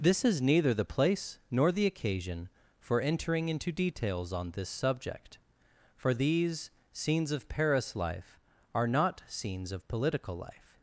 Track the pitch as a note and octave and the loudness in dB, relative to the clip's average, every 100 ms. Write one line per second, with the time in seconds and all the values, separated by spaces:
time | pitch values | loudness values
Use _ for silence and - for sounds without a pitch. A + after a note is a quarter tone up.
0 | D#3 F#3+ B3+ E3 C3 D#3+ D3 G#2+ G2 - | 4 4 2 4 4 6 4 2 0 2
1 | D3+ G3+ - - _ A#2+ D#3 F3+ G3+ - | 2 2 -6 -16 _ 2 2 4 0 0
2 | A2 F#2+ F2+ E2+ F2+ _ _ _ - A#2+ | -2 -2 -4 -6 -8 _ _ _ 0 0
3 | C3+ E3 - E3 E3 D#3 - D#3 F3+ - | 2 0 0 -2 0 -2 -4 -2 -2 0
4 | G#2+ F2+ F2 F2+ F2 F2+ F#2 - C3 B2+ | -2 -2 -2 -4 -4 -6 -8 -2 -2 -2
5 | G#2 F2+ - - _ _ _ _ _ _ | -6 -10 -16 -20 _ _ _ _ _ _
6 | C3 A#2+ C#3+ E3 E3+ D#3+ - _ _ - | 0 2 2 2 0 -4 -12 _ _ -6
7 | - D#3+ D#3 C#3+ - - D#3 C#3 - G#2 | 0 0 0 -4 -4 -2 2 2 0 -4
8 | E2+ F2 - - _ _ _ A2+ A#2 C3 | -4 -4 -12 -20 _ _ _ -2 2 2
9 | F3 - - - G#2 F#2 F2+ F#2+ - A#2 | 0 -2 -14 -8 -6 -6 -6 -8 -6 -2
10 | C#3 - - F2 F2+ - - _ | -2 -2 -6 -8 -10 -16 -20 _